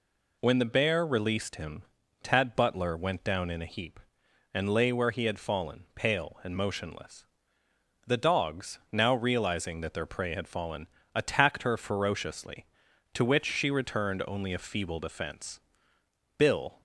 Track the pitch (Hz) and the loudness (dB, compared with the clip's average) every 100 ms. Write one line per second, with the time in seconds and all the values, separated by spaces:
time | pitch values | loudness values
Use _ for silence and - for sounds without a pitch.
0 | _ _ _ _ 120 127 117 127 151 165 | _ _ _ _ 4 4 4 4 4 2
1 | 165 123 107 110 - - 78 - - _ | 2 2 2 0 -4 -8 -8 -8 -14 _
2 | _ _ - 127 127 120 120 92 87 82 | _ _ 2 4 4 2 2 2 -2 0
3 | 95 92 - 95 87 85 82 - 82 - | -2 -2 -2 0 0 -4 -6 -8 -12 -14
4 | - _ _ _ _ 104 98 107 123 120 | -20 _ _ _ _ -4 2 4 4 4
5 | 120 113 113 104 - 101 80 90 - - | 0 2 -2 -2 -2 -2 -2 -10 -18 -2
6 | 117 98 76 - 92 90 101 - 85 50 | 0 0 -4 -10 -6 -2 -2 -2 -10 -14
7 | - - _ _ _ _ _ _ _ _ | -18 -20 _ _ _ _ _ _ _ _
8 | - 120 156 170 80 80 - - _ 107 | -2 2 4 2 0 -4 -12 -14 _ 2
9 | 117 127 120 123 101 85 90 82 80 85 | 4 4 2 2 0 -2 -4 -6 -6 -6
10 | 78 - 90 82 82 90 85 76 78 _ | -6 -4 -4 -4 -6 -6 -6 -8 -12 _
11 | _ - - - 143 - 123 113 - 101 | _ -4 0 4 4 4 -4 -4 -2 0
12 | 101 101 80 - - - _ _ _ _ | 0 0 -4 -10 -14 -16 _ _ _ _
13 | _ - 123 147 - - 143 139 123 110 | _ -2 2 2 2 -2 -2 -2 -2 -2
14 | 101 95 - 98 95 90 - 107 92 82 | -2 -2 -4 -4 -4 -4 -4 -6 -4 -6
15 | 80 - 78 - - - _ _ _ _ | -6 -6 -8 -8 -14 -16 _ _ _ _
16 | _ _ _ - 147 90 65 - | _ _ _ 4 4 4 -4 -12